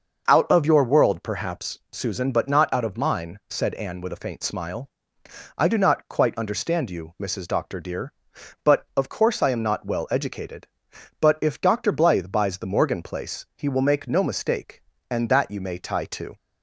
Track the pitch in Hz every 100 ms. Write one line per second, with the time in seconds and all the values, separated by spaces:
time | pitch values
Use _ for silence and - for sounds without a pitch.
0 | _ _ - 147 - 175 147 156 123 147
1 | 117 90 - 98 95 90 - - _ -
2 | 117 101 131 117 123 143 156 127 113 95
3 | 147 104 85 101 _ - 113 - 101 90
4 | 90 85 101 82 - 98 85 98 139 _
5 | _ _ - - - - 165 214 185 139
6 | _ - 123 113 104 104 - 170 113 85
7 | 82 _ 98 - 87 92 - 92 85 87
8 | 135 _ _ - - - - 143 - -
9 | 131 - 220 - 143 117 110 104 98 92
10 | 82 135 143 - 78 76 - _ _ -
11 | - _ 151 151 156 - 180 226 - 143
12 | 165 110 90 110 101 95 98 101 143 98
13 | - 80 65 - - _ 143 131 139 147
14 | - 156 165 - - 123 - - _ _
15 | _ 120 117 131 - 101 92 90 - 92
16 | 80 - 85 - _ _